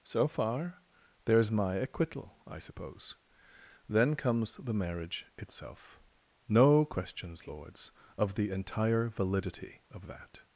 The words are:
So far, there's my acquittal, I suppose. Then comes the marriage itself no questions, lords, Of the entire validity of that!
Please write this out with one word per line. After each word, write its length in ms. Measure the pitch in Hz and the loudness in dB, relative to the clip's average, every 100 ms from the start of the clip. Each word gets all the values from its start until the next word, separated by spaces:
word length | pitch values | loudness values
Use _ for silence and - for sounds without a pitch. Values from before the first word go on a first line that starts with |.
So 240 | - 117 139 | -2 0 2
far, 560 | - 110 127 175 - _ _ _ _ | 2 -2 -2 -6 -10 _ _ _ _
there's 260 | - 113 107 | 4 4 6
my 240 | 107 95 | 2 2
acquittal, 640 | 95 127 - 160 - 104 - - | 0 -4 -2 -4 -4 -12 -18 -14
I 120 | 85 | -12
suppose. 560 | - - 82 - - - _ _ - - - - - | -12 -10 -12 -12 -18 -18 _ _ -20 -20 -20 -20 0
Then 280 | 107 131 | 4 4
comes 420 | 151 131 117 110 - | 2 0 0 -2 -4
the 160 | 135 | -2
marriage 520 | 107 87 87 85 - - - | -2 -2 -4 -6 -8 -12 -14
itself 640 | - - 73 - - - - _ _ _ - | -10 -10 -10 -14 -20 -20 -20 _ _ _ 2
no 320 | 107 139 151 | 6 8 6
questions, 640 | 151 - 92 - 87 82 - | 4 -4 -6 -10 -10 -12 -10
lords, 460 | 76 73 - - _ - - | -10 -10 -12 -14 _ -18 -2
Of 180 | 101 | -2
the 160 | 98 104 | 0 -2
entire 560 | 95 - - 110 113 117 | -2 -4 0 2 2 0
validity 760 | - 95 98 90 - - - _ | 0 2 2 0 -8 -12 -14 _
of 160 | 92 95 | -14 -12
that! 360 | - - - - | -14 -16 -20 -20